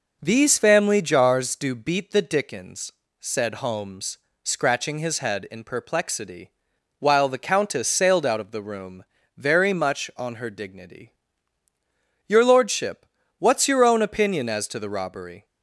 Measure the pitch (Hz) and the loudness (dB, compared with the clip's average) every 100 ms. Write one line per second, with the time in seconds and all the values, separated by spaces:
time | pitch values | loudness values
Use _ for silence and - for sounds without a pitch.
0 | _ _ 147 247 285 - 214 208 202 208 | _ _ 0 2 4 4 6 6 6 2
1 | 156 151 127 127 123 - 139 120 131 180 | 4 4 4 4 -2 -4 -6 -4 -4 -4
2 | - 208 160 151 - 104 92 95 - _ | 0 -2 0 -4 -4 -14 -14 -14 -14 _
3 | _ _ - - 113 110 131 107 101 95 | _ _ -8 -4 -4 -4 -4 -4 -8 -10
4 | - - _ _ - - 139 120 - 147 | -12 -12 _ _ -8 -2 0 0 -2 -6
5 | 160 147 123 101 - 113 107 123 - 165 | -6 -4 -4 -6 -8 -18 -10 -10 -4 -6
6 | 180 - 95 87 90 _ _ _ _ _ | -4 -8 -10 -14 -18 _ _ _ _ _
7 | 143 143 139 127 - 190 208 135 110 - | 2 4 2 -2 0 0 0 -4 -2 0
8 | 185 185 139 110 101 113 101 101 95 92 | 2 2 0 -2 -6 -10 -10 -12 -12 -16
9 | - _ _ - 135 165 196 185 143 143 | -20 _ _ -6 0 2 2 0 0 -2
10 | - - 123 113 120 104 101 95 90 - | -8 -10 -10 -8 -10 -10 -14 -14 -20 -20
11 | 117 _ _ _ _ _ _ _ _ _ | -20 _ _ _ _ _ _ _ _ _
12 | _ _ _ 214 247 254 214 - 107 85 | _ _ _ 4 6 6 4 -4 -6 -10
13 | _ _ _ _ 196 269 - 269 240 226 | _ _ _ _ 0 2 2 4 4 4
14 | 214 214 208 175 117 107 104 117 101 101 | 0 0 0 0 -4 -4 -6 -8 -6 -6
15 | 92 92 90 90 _ _ | -6 -10 -14 -16 _ _